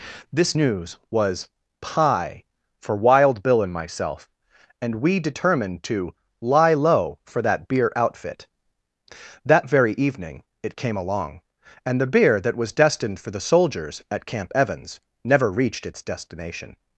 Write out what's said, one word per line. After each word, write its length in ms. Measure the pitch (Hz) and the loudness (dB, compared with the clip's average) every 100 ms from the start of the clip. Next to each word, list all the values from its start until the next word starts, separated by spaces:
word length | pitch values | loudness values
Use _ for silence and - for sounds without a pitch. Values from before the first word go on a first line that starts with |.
| - - - | -18 -20 -6
This 240 | 139 170 | 0 0
news 420 | 156 143 98 85 - _ | 2 0 0 -8 -16 _
was 380 | 110 101 90 - _ _ _ | 0 0 -2 -10 _ _ _
"pie" 640 | - - 151 104 80 - _ _ _ _ | -6 0 2 2 -4 -12 _ _ _ _
for 140 | - | -6
Wild 480 | 104 117 135 143 117 | 2 6 8 6 2
Bill 200 | 131 120 | 2 2
and 100 | 95 | 2
myself, 580 | 87 82 - 85 71 - _ _ _ _ _ | -4 -8 -6 -6 -8 -14 _ _ _ _ _
and 200 | 120 110 | -6 -2
we 180 | 151 190 | 0 0
determined 640 | 151 131 180 165 98 87 | -4 -2 0 0 -2 -8
to 320 | - 107 87 _ _ _ | -6 -4 -4 _ _ _
lie 320 | 117 143 165 | 0 4 4
low 460 | 151 151 151 82 - | 4 2 2 0 -8
for 180 | _ 123 | _ -4
that 240 | 110 90 98 | -2 -2 -2
beer 240 | 131 117 120 | 0 0 0
outfit. 500 | 117 - 85 - - _ _ _ _ _ _ - - - | -2 -4 -14 -14 -20 _ _ _ _ _ _ -20 -20 -12
That 240 | 127 160 131 | 2 2 4
very 260 | 143 117 | 2 2
evening 500 | 107 139 107 82 67 _ _ | 2 -2 -4 -12 -14 _ _
it 140 | 110 - | -12 -6
came 200 | 123 104 | -6 -4
along, 440 | 90 101 76 82 _ _ - - | -4 -4 -4 -10 _ _ -20 -10
and 160 | 127 127 | -4 -2
the 60 | 131 | 2
beer 320 | 220 180 104 | 4 4 4
that 160 | 117 | 0
was 160 | 113 113 | -2 -4
destined 480 | - 151 - 113 95 | 2 2 2 -6 -8
for 120 | - | -10
the 100 | 98 | -10
soldiers 600 | - 170 175 95 76 - _ | 2 2 2 -2 -10 -12 _
at 160 | 104 | -8
Camp 280 | - 113 92 | -6 -8 -4
Evans 460 | 131 117 76 - - _ _ | 0 0 -2 -12 -20 _ _
never 260 | 117 139 127 | 0 2 2
reached 340 | 117 127 - | 0 -2 -4
its 160 | 92 - | -12 -12
destination. 760 | - 87 - 80 85 - - - _ | -10 -10 -12 -12 -12 -12 -16 -20 _